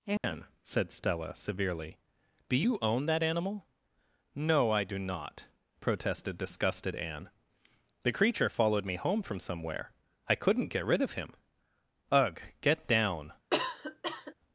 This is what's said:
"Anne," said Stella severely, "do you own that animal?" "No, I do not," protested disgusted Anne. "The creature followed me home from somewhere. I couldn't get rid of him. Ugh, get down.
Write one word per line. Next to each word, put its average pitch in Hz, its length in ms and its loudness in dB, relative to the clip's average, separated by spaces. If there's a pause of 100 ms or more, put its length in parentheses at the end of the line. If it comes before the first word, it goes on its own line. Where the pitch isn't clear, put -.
"Anne," 113 380 -2 (180)
said - 280 0
Stella 82 440 -2
severely, 90 600 -4 (520)
"do 127 60 2
you 208 260 2
own 113 240 2
that 160 180 0
animal?" 175 420 -2 (680)
"No, 147 380 4
I 104 120 4
do 98 140 -4
not," 92 500 -4 (320)
protested 95 580 -2
disgusted 95 580 -2
Anne. 80 340 -8 (720)
"The 123 80 4
creature 190 380 2
followed 107 360 4
me 92 100 -4
home 208 260 0
from 95 180 -4
somewhere. 82 520 -6 (360)
I 110 80 4
couldn't - 340 2
get 90 160 -2
rid 156 160 2
of 277 120 -2
him. 80 200 -8 (760)
Ugh, 123 300 2 (200)
get - 260 0
down. 92 460 0 (1200)